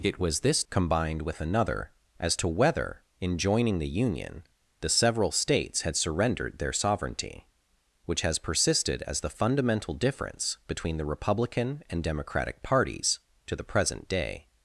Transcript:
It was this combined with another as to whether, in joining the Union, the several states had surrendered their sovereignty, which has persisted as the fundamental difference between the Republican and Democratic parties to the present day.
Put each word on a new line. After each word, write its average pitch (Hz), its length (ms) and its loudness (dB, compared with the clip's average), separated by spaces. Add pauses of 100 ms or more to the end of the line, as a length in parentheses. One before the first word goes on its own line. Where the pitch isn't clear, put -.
It 101 160 0
was 82 220 2
this 151 300 2
combined 80 540 2
with 80 180 -6
another 80 520 0 (260)
as - 180 0
to - 100 -2
whether, 85 540 2 (180)
in 90 200 -2
joining 101 400 2
the 73 100 -2
Union, 73 540 -2 (380)
the 80 80 -2
several 113 420 4
states - 500 0
had 82 160 -2
surrendered 82 640 0
their 67 120 -2
sovereignty, - 760 -2 (580)
which 82 160 0
has 80 160 0
persisted - 680 0
as - 140 -4
the 85 100 -4
fundamental 113 640 0
difference - 720 -2
between 80 300 -2
the 78 80 -2
Republican 120 840 -2
and 85 140 -2
Democratic 73 580 -2
parties - 580 0 (280)
to - 80 -2
the 71 80 -8
present - 440 0
day. 69 420 -2 (160)